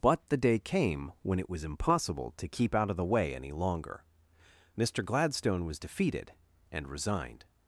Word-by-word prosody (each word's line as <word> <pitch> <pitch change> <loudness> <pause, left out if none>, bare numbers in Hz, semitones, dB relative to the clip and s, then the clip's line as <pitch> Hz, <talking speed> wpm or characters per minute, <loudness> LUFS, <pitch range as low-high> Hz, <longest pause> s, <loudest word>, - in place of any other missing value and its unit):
But 165 - +5
the 145 - +4
day 125 -3 +5
came 95 - 0
when 95 -1 0
it 95 - -3
was 90 -4 -5
impossible 115 - +1
to - - -6
keep 120 -1 0
out 105 -2 +4
of 100 - -2
the 90 - 0
way - - +2
any 65 +1 -10
longer. 85 -2 -3 0.7
Mister 115 +1 +1
Gladstone 125 - +1
was 75 -2 -6
defeated, - - -2 0.4
and 75 -3 -6
resigned. 75 - -4
95 Hz, 170 wpm, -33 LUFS, 75-115 Hz, 0.7 s, But